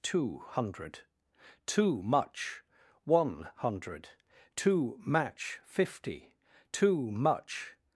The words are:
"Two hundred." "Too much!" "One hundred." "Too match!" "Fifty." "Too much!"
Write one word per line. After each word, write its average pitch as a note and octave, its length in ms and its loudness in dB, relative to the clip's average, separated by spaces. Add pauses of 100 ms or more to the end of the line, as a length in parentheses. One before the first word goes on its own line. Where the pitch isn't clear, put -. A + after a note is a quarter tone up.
"Two A#2 380 0
hundred." - 600 -6 (640)
"Too F#3 360 2
much!" - 640 -2 (400)
"One C#3 540 2
hundred." F#2 520 -4 (460)
"Too E3 500 2
match!" C#3+ 580 -2
"Fifty." - 720 -4 (360)
"Too D#3+ 400 2
much!" - 640 -2 (200)